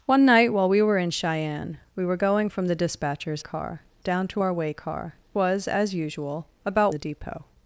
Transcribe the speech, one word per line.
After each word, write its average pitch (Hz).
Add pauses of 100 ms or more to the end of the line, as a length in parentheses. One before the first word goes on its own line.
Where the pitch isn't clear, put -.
One 269
night 233
while 196
we 196
were 214
in 175
Cheyenne 156 (180)
we 185
were 180
going 202
from 185
the 175
dispatcher's 156
car - (180)
down 185
to 202
our 190
way 156
car, 156 (180)
was, 190
as 196
usual, 151 (180)
about 202
the 151
depot. - (220)